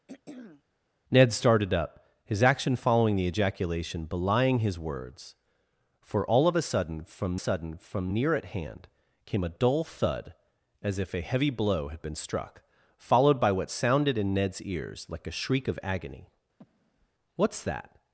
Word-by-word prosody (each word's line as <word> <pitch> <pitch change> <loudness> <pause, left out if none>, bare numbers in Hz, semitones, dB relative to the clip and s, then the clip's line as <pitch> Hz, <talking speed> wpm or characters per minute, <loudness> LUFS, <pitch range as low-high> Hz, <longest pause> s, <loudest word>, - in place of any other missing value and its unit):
Ned 130 -1 +8
started 105 -3 +4
up, 85 -4 -3 0.2
his 110 +2 -2
action 130 +1 +5
following 115 -3 +3
the 95 -2 0
ejaculation 90 -4 -2
belying 100 +10 +2
his 100 -6 -1
words, 70 -6 -10 0.7
for - - -2
all 130 +10 +5
of 175 - +1
a - - +4
sudden 80 - -3
from 95 -1 -5
sudden 85 -3 -4
from 95 0 -5
near 140 +10 +2
at - - -3
hand - - -10 0.4
came 90 - -2
a - - -3
dull 125 - +1
thud 160 - -4 0.5
as 100 -1 -3
if 95 -1 -5
a 90 - -2
heavy 130 - 0
blow 100 - -1
had 80 +2 -13
been 75 0 -8
struck, - - -7 0.3
followed 145 0 +5
by 105 - +4
what 95 - -3
sounded 135 0 +2
in 100 -1 0
Ned's 100 0 -1
ears 95 -5 -8
like - - -11
a - - -7
shriek 130 0 -1
of - - -2
agony. 80 -9 -7 1.1
"What's - - 0
that?" - - -7
100 Hz, 160 wpm, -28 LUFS, 90-125 Hz, 1.1 s, Ned